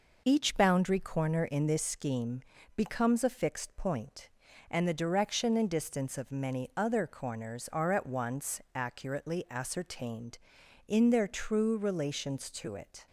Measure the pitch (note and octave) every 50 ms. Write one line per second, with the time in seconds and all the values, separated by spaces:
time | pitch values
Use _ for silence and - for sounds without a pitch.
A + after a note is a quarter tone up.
0 | _ _ - _ _ B3+ C#4 D4 - - - - G3+ F#3+ F3+ F3+ F3+ - F#3+ F#3+
1 | - - - D#3+ D#3+ D#3 D#3+ E3 E3 - D3 C#3+ D3 D3+ D#3 D#3 - - - -
2 | - D3 C3 B2 A#2 A#2 B2 B2+ - - - - - - - - G#3+ - - -
3 | A#3 A#3 A#3+ A#3 - B3 - - - D#3 - - - - _ - - G3 D#3+ A#2
4 | G#2+ C#3 _ - - - _ _ _ - - - - - - E3+ F3 F3 E3+ D3+
5 | E3+ E3 F3 G3 G#3 - - - - A#3 A3+ A3+ A3 F#3+ E3+ D#3 - - - C#3+
6 | C3+ C3+ - D3 B2 - C#3 C#3 C3+ C3 C3 B2+ B2+ - _ F3 G3+ A#3 A#3+ A3+
7 | F3 - - - - B2 A2+ A2+ A2+ A2+ A#2 B2 - - - D#3 D#3 F3+ G3 G3+
8 | - C3+ B2+ B2+ A#2+ A#2 B2+ C#3+ - - - - - _ _ C3 B2 B2 _ -
9 | - C3+ C3+ C#3+ - D#3 E3 F3+ - _ B2 B2 C3+ - - F3+ F3+ _ - -
10 | B2+ A#2 A2+ A2+ A#2 A#2 - - - - - - - - - - - - G3+ A3
11 | A#3 A#3+ B3 A#3 G#3 F#3 - - - - A3 G#3+ A3 A3 A3+ G#3+ G3+ G#3 F#3 E3
12 | C#3+ C#3+ C#3+ - - C#3+ C#3 C3 - - - - - A2+ G2+ F#2 - _ - -
13 | - _